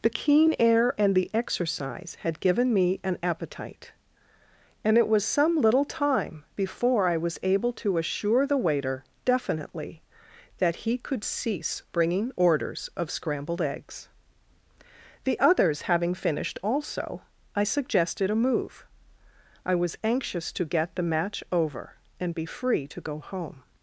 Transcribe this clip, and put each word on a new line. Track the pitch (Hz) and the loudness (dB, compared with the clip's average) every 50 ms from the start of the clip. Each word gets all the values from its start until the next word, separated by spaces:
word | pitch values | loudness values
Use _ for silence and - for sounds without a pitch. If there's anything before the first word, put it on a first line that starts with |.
The | - 233 | 0 0
keen | - - - - 285 302 320 320 311 | 0 0 2 4 6 6 6 4 4
air | - 233 226 226 226 233 - - | 4 4 4 6 4 2 2 2
and | - 208 202 190 | 2 2 4 4
the | 185 185 - | 2 0 2
exercise | - 220 240 - - - 175 160 - - 143 135 120 - - - - - | -2 -4 -2 -2 -4 -4 -4 -4 -4 -6 -6 -6 -6 -8 -10 -14 -16 -4
had | - 165 160 - | -4 -4 -4 2
given | - 185 180 220 254 254 226 | 2 2 2 4 2 2 4
me | 196 180 180 190 - - | 2 2 2 0 0 -2
an | 190 180 - | -4 -4 -2
appetite, | - 180 165 - 170 156 - - 110 113 - _ - - _ _ _ _ _ _ _ _ _ _ _ _ _ _ _ _ _ _ - | -2 -4 -2 -4 -6 -10 -8 -10 -10 -10 -10 _ -20 -20 _ _ _ _ _ _ _ _ _ _ _ _ _ _ _ _ _ _ 0
and | 214 220 | 4 4
it | 226 226 | 4 4
was | - 220 214 202 | 4 2 0 2
some | - - 294 294 330 339 320 | 0 0 2 2 2 4 4
little | 226 220 220 269 285 | 4 4 4 2 0
time | 285 - - 285 294 269 214 156 156 156 151 - _ _ | 0 -2 -2 0 0 2 0 -2 -4 -8 -16 -18 _ _
before | - 196 185 - - 240 247 254 220 185 | -4 -4 -4 -2 -2 0 2 2 2 2
I | 180 170 | 2 2
was | 160 165 170 - - - | 0 0 -2 -4 -2 0
able | 190 190 196 214 240 240 | 0 2 2 0 -2 -4
to | - - 208 180 165 | -2 -2 0 0 0
assure | 165 - - - - 208 226 254 285 | 0 -2 -6 -4 0 2 2 2 2
the | 269 285 | 2 0
waiter | 269 214 165 147 143 135 131 135 131 - _ _ _ _ | 2 2 2 0 0 0 -2 -4 -4 -8 _ _ _ _
definitely | - 247 254 - - 165 160 - - - 165 151 180 175 - _ _ _ - - - - - - _ - | 0 0 2 0 -2 -4 -4 -4 -8 -8 -8 -8 -8 -12 -16 _ _ _ -20 -20 -20 -20 -20 -20 _ -2
that | - 185 170 165 | 0 0 0 0
he | - - 226 240 | 0 -2 -2 -2
could | 247 - - 277 214 - | -2 -2 -4 -4 -4 -4
cease | - - - - 233 208 - 175 - - - _ _ | -6 -6 -4 -4 -4 -4 -2 -4 -6 -6 -8 _ _
bringing | - 170 165 170 175 190 220 254 - | 0 0 2 2 2 0 -2 -2 0
orders | - 180 175 160 143 - 104 - - - - _ | 2 4 4 4 4 0 -4 -6 -8 -12 -10 _
of | - 170 151 | -6 -4 -4
scrambled | - - - 156 147 143 147 160 170 175 | -6 -6 -4 -4 -4 -4 -4 -4 -2 -2
eggs. | 170 139 139 - - - - - - _ _ _ _ _ _ _ _ _ _ _ _ _ _ _ - - - - - - - _ _ | -2 -2 -4 -6 -10 -14 -18 -18 -18 _ _ _ _ _ _ _ _ _ _ _ _ _ _ _ -20 -20 -20 -20 -20 -20 -20 _ _
The | 262 262 - | -2 2 4
others | 269 311 370 - 202 165 147 - - | 4 4 6 6 4 2 2 0 0
having | - 175 170 170 175 180 | 0 2 2 2 0 -2
finished | - - 175 147 147 165 - - - - | 0 0 0 0 0 -2 -4 -6 -4 -2
also, | 208 247 302 285 - - - - - - 180 - _ _ _ _ _ _ | 0 0 0 -2 -4 -6 -6 -6 -6 -8 -10 -12 _ _ _ _ _ _
I | 202 208 | -2 0
suggested | 208 - 294 269 - - 185 170 - - - 196 190 | 0 0 -2 -2 2 2 2 2 2 0 -2 -2 0
a | 214 | 2
move. | 220 233 262 254 180 - - - - - _ - - - - - _ - - _ - _ - - - _ | 0 2 2 2 0 -2 -4 -10 -20 -20 _ -20 -20 -20 -20 -20 _ -20 -20 _ -20 _ -20 -20 -8 _
I | - 180 | 0 0
was | 175 175 170 - - | 0 0 -2 -4 -2
anxious | - 220 240 262 - - - 175 - - | -2 0 0 0 -2 -4 -6 -6 -6 -6
to | - - 170 | -4 -4 -2
get | 151 - 160 160 170 - | 0 0 0 0 0 -2
the | - | -2
match | 170 170 160 156 170 208 - - - _ | 0 2 2 0 0 -2 -6 -10 -6 _
over | 185 170 160 151 143 117 85 - - _ _ _ _ _ | 0 0 0 0 -2 -8 -10 -10 -16 _ _ _ _ _
and | 180 170 165 | -4 -4 -2
be | 170 160 | -4 -6
free | - - - - 254 240 160 135 | -6 -8 -6 -2 0 0 0 -2
to | 147 - 170 | -6 -10 -10
go | - 156 147 156 | -8 -6 -8 -8
home. | - - - 185 170 - - 127 - _ _ _ | -8 -8 -8 -6 -6 -8 -10 -14 -20 _ _ _